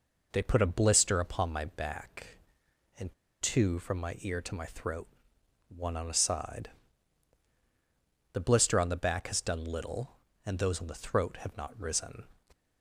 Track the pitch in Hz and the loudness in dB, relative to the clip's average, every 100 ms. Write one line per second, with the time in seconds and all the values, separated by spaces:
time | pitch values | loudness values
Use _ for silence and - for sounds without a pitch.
0 | _ _ _ 101 - - 95 90 107 104 | _ _ _ -2 2 4 4 6 6 6
1 | - 92 87 - 85 78 76 - 78 76 | 6 2 0 -2 -2 -2 -6 -6 -6 -6
2 | - - - - _ _ _ _ _ - | -12 -16 -16 -20 _ _ _ _ _ -12
3 | 92 _ _ _ - 135 98 87 - 92 | -12 _ _ _ 0 4 4 2 -2 -4
4 | 85 - 101 87 - 87 80 - - 82 | -4 -6 -4 -4 -4 -8 -8 -6 -6 -6
5 | - _ _ _ _ _ _ 87 85 82 | -10 _ _ _ _ _ _ -6 -4 -2
6 | 82 80 - 82 - - 110 - _ _ | -2 0 2 0 -4 -8 -12 -16 _ _
7 | _ _ _ _ _ _ _ _ _ _ | _ _ _ _ _ _ _ _ _ _
8 | _ _ _ 107 90 117 - 101 87 87 | _ _ _ -4 4 6 6 4 2 0
9 | 87 85 - 95 - 85 80 82 80 - | 0 0 -2 -4 -2 -4 -4 -4 -4 -6
10 | 131 _ _ _ - 95 95 85 85 - | -8 _ _ _ -6 0 0 0 -6 -10
11 | - 107 85 - - - 73 - 82 - | 0 0 0 -4 -10 -8 -10 -8 -4 -4
12 | - - - - _ _ _ _ | -4 -16 -18 -20 _ _ _ _